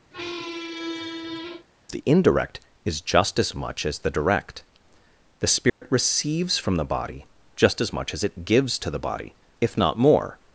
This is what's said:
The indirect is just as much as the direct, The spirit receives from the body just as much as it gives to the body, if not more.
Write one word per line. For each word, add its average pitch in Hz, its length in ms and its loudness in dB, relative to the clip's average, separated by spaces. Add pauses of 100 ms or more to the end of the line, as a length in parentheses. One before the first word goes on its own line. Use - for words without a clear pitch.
(1900)
The - 120 -8
indirect 110 560 2 (240)
is 82 160 -4
just - 380 2
as - 160 0
much 65 320 -6
as 73 140 -4
the 78 100 0
direct, 80 520 0 (800)
The - 60 0
spirit - 420 0
receives 156 720 0
from 95 180 0
the 78 80 0
body 127 400 -6 (320)
just - 240 4
as 113 140 -2
much - 200 -6
as 80 120 -4
it 90 200 -4
gives 117 360 2
to - 100 -4
the 71 80 -4
body, - 380 -6 (240)
if - 180 0
not 87 180 4
more. 120 440 4 (140)